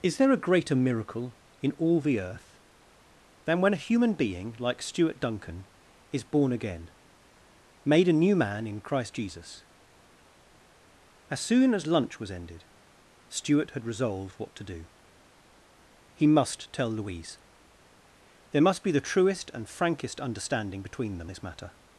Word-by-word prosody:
Is 180 -3 +1
there 270 0 +6
a 260 - +6
greater 175 -7 +2
miracle 125 -1 -1 0.3
in 140 +1 0
all 165 0 +2
the 140 -6 +1
earth 90 -1 -11 0.9
than 165 +3 +2
when 200 +1 +5
a 165 -8 -4
human 235 -1 +3
being 110 - -4
like 125 0 -3
Stuart 165 -2 0
Duncan 100 - -7 0.4
is - - -4
born 145 -3 +2
again, 85 -8 -6 1.0
made 155 +6 +6
a 175 - +6
new 175 +6 +5
man 105 - 0
in 105 -1 -9
Christ 125 -2 -3
Jesus? 90 -7 -10 1.7
As - - -4
soon 250 0 +5
as 185 -6 -3
lunch 165 +1 +1
was 110 -3 -9
ended, 85 -2 -14 0.6
Stuart 145 +1 +1
had - - -9
resolved 105 -5 -5
what - - -11
to - - -13
do. 85 -5 -13 1.3
He - - +2
must 150 -3 +3
tell 130 -4 -1
Louise. 100 -7 -8 1.1
There 145 - +3
must 190 +2 +5
be 190 - 0
the 140 - +2
truest 190 +4 +2
and 110 -3 -10
frankest 170 -3 -2
understanding 105 -6 -4
between 105 - -7
them 85 +2 -12
this 95 -2 -14
matter. - - -13
125 Hz, 150 wpm, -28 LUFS, 100-165 Hz, 1.7 s, there